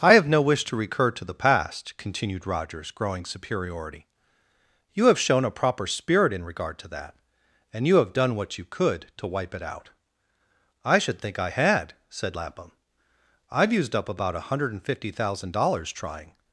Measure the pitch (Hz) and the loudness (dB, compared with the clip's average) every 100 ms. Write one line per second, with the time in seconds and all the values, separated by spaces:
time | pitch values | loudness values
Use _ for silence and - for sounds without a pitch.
0 | 180 220 147 151 143 143 - 117 107 - | 10 8 8 4 4 2 0 -4 -2 2
1 | 123 - 87 - 135 120 - - - - | 0 0 -10 2 4 4 2 -10 -14 -10
2 | 104 92 107 95 95 85 80 82 80 - | -8 -4 -4 -4 -4 -4 -4 -10 -14 -6
3 | 104 92 90 95 - 104 90 85 78 76 | -4 -4 -8 -12 -6 -6 -4 -8 -10 -12
4 | _ _ _ _ _ _ _ _ _ - | _ _ _ _ _ _ _ _ _ 4
5 | 240 185 - 131 123 - 131 - 92 - | 6 6 4 4 2 0 0 0 -6 -4
6 | - 180 175 95 87 82 80 - - 73 | 2 2 4 0 -8 -6 -8 -8 -12 -12
7 | 71 _ _ _ _ _ _ 110 143 185 | -12 _ _ _ _ _ _ -2 4 4
8 | 104 131 131 107 98 - 90 - 180 85 | 4 2 0 0 -6 -8 -12 0 0 0
9 | - - 98 92 92 95 82 76 - _ | -8 -10 -6 -4 -6 -8 -8 -10 -16 _
10 | _ _ _ _ _ _ _ _ 127 190 | _ _ _ _ _ _ _ _ 2 2
11 | - 101 107 95 90 123 165 185 80 - | 2 -4 -6 -4 -4 2 2 2 -2 -18
12 | _ - 98 85 80 78 85 _ _ _ | _ -6 -6 -4 -8 -10 -20 _ _ _
13 | _ _ _ _ _ 123 208 226 135 110 | _ _ _ _ _ 0 2 2 0 -2
14 | 98 92 95 85 - 139 139 101 - 135 | -4 -4 -4 -4 -4 -4 -4 -6 -6 -6
15 | 107 95 104 98 95 98 151 120 80 - | -6 -4 -4 -4 -6 -2 0 -2 -6 -10
16 | 80 78 76 _ _ | -10 -12 -16 _ _